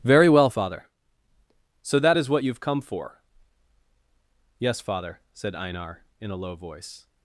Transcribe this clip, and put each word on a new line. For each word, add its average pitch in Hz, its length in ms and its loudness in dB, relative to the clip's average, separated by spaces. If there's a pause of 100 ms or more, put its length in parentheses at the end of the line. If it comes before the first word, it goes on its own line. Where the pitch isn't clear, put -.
"Very 151 260 6
well, 143 200 6
father." 95 420 -6 (920)
"So - 180 0
that 165 180 4
is 143 140 -2
what 139 140 0
you've 131 180 -4
come 143 220 -4
for?" - 420 -12 (1400)
"Yes, 120 200 -2
father," 90 420 -8 (120)
said 98 220 -8
Einar 87 480 -10 (160)
in 107 100 -10
a 95 60 -8
low 90 200 -8
voice. 82 500 -18 (200)